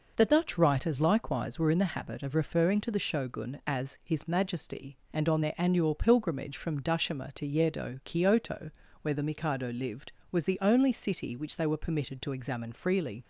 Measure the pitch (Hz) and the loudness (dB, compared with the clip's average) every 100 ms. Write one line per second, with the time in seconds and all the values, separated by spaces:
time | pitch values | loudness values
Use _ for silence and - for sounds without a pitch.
0 | _ - 220 302 - - 156 135 170 131 | _ 2 6 6 4 4 4 6 0 2
1 | 156 220 - 131 113 143 160 165 190 - | 4 4 2 -2 -2 0 2 2 2 -2
2 | 123 117 139 151 151 170 170 208 233 202 | -6 -6 -2 0 2 2 4 2 0 -2
3 | - 151 131 127 113 143 - 135 135 - | -2 -2 -4 -4 -6 -6 -4 -2 -4 -10
4 | - 151 - 175 190 170 - - 139 - | -4 -4 0 -2 0 -4 -8 -10 -12 -16
5 | _ 156 151 160 156 - 180 180 156 151 | _ 0 2 2 0 0 2 2 2 2
6 | - 247 190 135 143 - - 147 151 165 | 4 4 4 -4 -6 -6 -4 -2 0 0
7 | - 143 135 - 143 151 165 147 123 131 | -2 -4 -8 -6 -2 0 0 0 -8 -10
8 | - 170 185 226 - - 156 - - - | -6 0 2 2 0 -10 -10 -16 -20 -8
9 | 151 143 147 151 160 135 123 120 131 117 | -4 -2 -2 -2 -4 -2 -4 -4 -4 -6
10 | - - - 180 160 185 196 247 269 - | -12 -20 -4 -2 0 0 2 4 4 0
11 | - - - 120 147 - 160 151 - 156 | -2 -4 -4 -6 -6 -2 0 0 0 -2
12 | 135 131 147 131 131 120 117 120 180 190 | -2 -6 -6 -6 -4 -4 -6 -4 0 0
13 | 143 107 | 0 -8